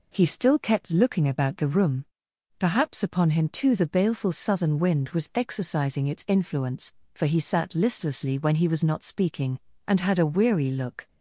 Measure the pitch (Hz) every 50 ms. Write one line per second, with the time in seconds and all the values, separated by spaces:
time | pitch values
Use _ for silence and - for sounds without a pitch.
0 | _ _ - - 180 156 - - - 254 294 302 - - 220 202 - - 165 170
1 | 233 254 - 185 147 139 131 - 143 135 160 - 156 143 143 190 202 151 131 131
2 | 139 _ _ _ _ _ _ _ _ _ _ _ 185 170 175 233 311 - - -
3 | - 190 - 180 175 160 151 160 160 156 - - - 269 247 175 170 151 - 185
4 | 190 220 233 - - 190 170 - - - 202 180 175 151 151 147 175 180 165 143
5 | 135 - - 170 156 - _ 240 247 - - - 180 - - 156 139 139 - 143
6 | 135 143 151 - - - 196 190 175 - - 143 131 127 127 - - - _ -
7 | - _ _ - 160 143 160 165 - - - 170 160 - - 160 190 247 - -
8 | - 151 135 - - 135 135 139 151 151 156 156 175 165 160 156 170 156 156 -
9 | - - - - 190 165 - - 135 131 131 - _ - - - _ - 202 185
10 | 185 190 196 170 165 151 147 190 220 247 220 165 139 131 135 131 127 123 - -
11 | - _ _ _